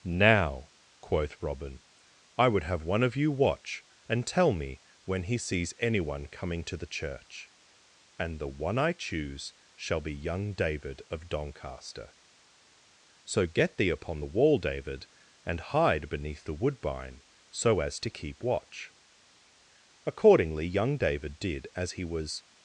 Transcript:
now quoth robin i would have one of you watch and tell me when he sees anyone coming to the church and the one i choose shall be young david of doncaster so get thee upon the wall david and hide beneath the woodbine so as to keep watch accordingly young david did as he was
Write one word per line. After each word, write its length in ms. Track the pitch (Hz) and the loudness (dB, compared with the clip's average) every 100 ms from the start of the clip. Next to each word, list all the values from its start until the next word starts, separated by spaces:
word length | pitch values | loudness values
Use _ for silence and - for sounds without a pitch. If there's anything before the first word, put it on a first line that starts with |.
now 680 | 92 87 104 110 80 65 65 _ _ _ | -2 6 8 8 4 -2 -12 _ _ _
quoth 420 | - 82 73 - | 0 0 0 -4
robin 420 | 80 67 71 65 _ _ _ _ _ - | -6 -6 -8 -12 _ _ _ _ _ 2
i 100 | 123 | 4
would 160 | 101 | 4
have 200 | 80 87 | 0 -4
one 200 | 78 104 | 0 2
of 120 | 127 | 2
you 160 | 131 151 | 2 -2
watch 540 | 135 123 69 - - - _ - | 4 2 2 -8 -12 -14 _ -2
and 160 | 117 | -2
tell 260 | 120 - 175 | 0 2 4
me 300 | 92 69 67 - - | 2 -4 -8 -16 -16
when 180 | - 95 | -4 -2
he 140 | 90 120 | 0 -2
sees 360 | - 95 85 - | 0 -2 -2 -2
anyone 500 | 120 110 76 71 73 | 0 2 0 -4 -8
coming 360 | - 90 85 | -8 -6 -4
to 120 | 82 80 | -6 -8
the 100 | 85 | -8
church 640 | - 76 65 - - - _ _ _ _ _ _ - | -8 -8 -8 -14 -20 -20 _ _ _ _ _ _ -8
and 220 | 85 76 | -6 -4
the 80 | 73 | -6
one 300 | 67 78 117 | -4 -2 0
i 160 | 156 | -2
choose 600 | 170 - 82 73 69 - - _ | -2 -4 -4 -4 -8 -12 -16 _
shall 260 | - - 82 | -14 -4 -2
be 120 | 76 | -2
young 400 | 73 78 90 104 | -6 -4 -4 -4
david 480 | 95 85 76 71 67 - | -2 -2 -2 -6 -12 -10
of 200 | 80 82 | -10 -6
doncaster 880 | 76 73 - 67 64 - - 55 _ _ _ _ _ _ _ _ _ _ _ | -6 -6 -10 -12 -12 -14 -14 -16 _ _ _ _ _ _ _ _ _ _ _
so 220 | - - 87 | -2 0 2
get 300 | - 170 - | 2 0 2
thee 120 | 95 | 0
upon 320 | 76 - 78 | 0 -4 -6
the 80 | 71 | -2
wall 320 | 87 151 135 | 4 6 4
david 480 | 80 69 69 67 - - - _ | 0 -4 -6 -10 -12 -20 -20 _
and 160 | - 85 | -6 -6
hide 480 | - 147 165 80 76 | 0 2 4 2 -2
beneath 360 | 76 73 73 | -6 -6 -8
the 100 | - | -8
woodbine 680 | 76 123 135 76 65 65 64 _ _ _ | -2 -2 0 -4 -4 -10 -16 _ _ _
so 300 | - 117 98 | 0 4 4
as 180 | 73 - | 2 -4
to 100 | 117 | -8
keep 340 | - 76 71 | -6 -10 -6
watch 480 | 123 110 - - - _ _ _ _ _ _ _ _ _ _ _ - | -2 -2 -4 -16 -16 _ _ _ _ _ _ _ _ _ _ _ -8
accordingly 600 | - 220 170 82 78 85 | 6 8 10 6 0 0
young 320 | 98 117 143 | 2 2 2
david 420 | 82 73 73 71 | 0 0 -4 -6
did 280 | 101 69 - | -4 -4 -6
as 180 | - 90 | -6 -6
he 120 | - | -6
was 400 | 85 82 78 - - _ | -4 -4 -4 -10 -14 _